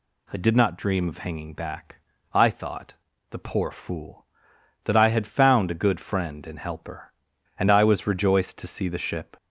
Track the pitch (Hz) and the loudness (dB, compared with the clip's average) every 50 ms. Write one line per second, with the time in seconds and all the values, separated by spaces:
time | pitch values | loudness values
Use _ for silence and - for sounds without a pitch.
0 | _ _ _ _ _ _ - 95 87 113 110 123 120 92 85 - - 101 95 92 | _ _ _ _ _ _ -10 0 0 2 4 4 4 4 0 -4 -2 0 0 0
1 | 87 85 76 - - 92 82 78 78 78 80 - 85 78 76 78 _ _ - _ | 0 -2 -4 -6 -8 -6 -6 -6 -8 -12 -10 -8 -8 -8 -8 -10 _ _ -20 _
2 | _ _ _ _ _ _ - 98 117 117 - _ - 78 80 76 - - - _ | _ _ _ _ _ _ 2 4 4 4 2 _ -10 -10 -10 -10 -14 -18 -20 _
3 | _ _ _ _ _ _ - 92 _ - - 107 90 76 - - - - 90 80 | _ _ _ _ _ _ -14 -12 _ -4 -2 -2 -2 -2 -6 -10 -10 -8 -8 -8
4 | 76 69 - _ _ _ _ _ _ _ _ _ _ _ _ _ _ - 104 110 | -8 -12 -18 _ _ _ _ _ _ _ _ _ _ _ _ _ _ 2 4 4
5 | 110 113 110 117 107 - - - 135 135 127 117 95 85 85 85 - 101 92 82 | 4 4 4 0 -2 -2 0 2 4 4 4 4 2 -2 -4 0 0 0 0 -2
6 | - - - 95 87 80 73 73 73 - 78 78 - 87 82 80 _ - 76 - | -6 -4 -4 -4 -4 -4 -8 -10 -12 -12 -14 -10 -8 -8 -8 -8 _ -14 -16 -16
7 | - _ _ _ _ _ _ _ _ _ _ - 90 101 101 104 104 110 107 92 | -18 _ _ _ _ _ _ _ _ _ _ 0 2 4 6 6 6 4 4 2
8 | - 107 98 90 104 98 95 98 92 - - - - - - - 101 90 87 85 | 0 -2 -2 2 2 2 2 2 0 -2 -8 -10 -8 -8 -6 -4 -4 -4 -4 -6
9 | - - - 82 80 _ - _ _ _ | -6 -6 -6 -8 -8 _ -20 _ _ _